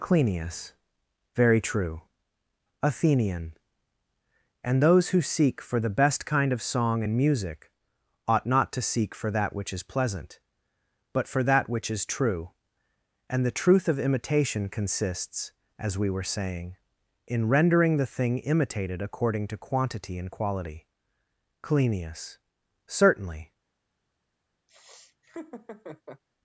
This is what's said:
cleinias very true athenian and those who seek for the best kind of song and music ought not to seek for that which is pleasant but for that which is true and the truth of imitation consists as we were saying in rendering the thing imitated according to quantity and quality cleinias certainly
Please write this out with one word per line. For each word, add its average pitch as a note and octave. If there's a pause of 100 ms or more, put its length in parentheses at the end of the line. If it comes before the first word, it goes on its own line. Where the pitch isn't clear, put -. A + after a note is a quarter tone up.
cleinias F#2 (640)
very A#2
true E2 (800)
athenian A2 (1080)
and C3
those F3
who F#3
seek -
for -
the A2
best C#3
kind C#3
of A#2+
song A#2
and G#2+
music B2 (560)
ought A2+
not B2+
to B2
seek A2
for -
that G#2
which G2+
is F#2
pleasant G#2 (720)
but -
for C3
that C3+
which A#2
is A2
true F#2 (760)
and B2+
the B2
truth F3+
of C#3
imitation C3
consists - (260)
as G2
we G2+
were F#2+
saying F#2 (500)
in A#2
rendering E3
the C3+
thing B2
imitated G#2
according G#2
to G#2+
quantity B2+
and F2+
quality F#2 (720)
cleinias G#2 (500)
certainly F2 (3000)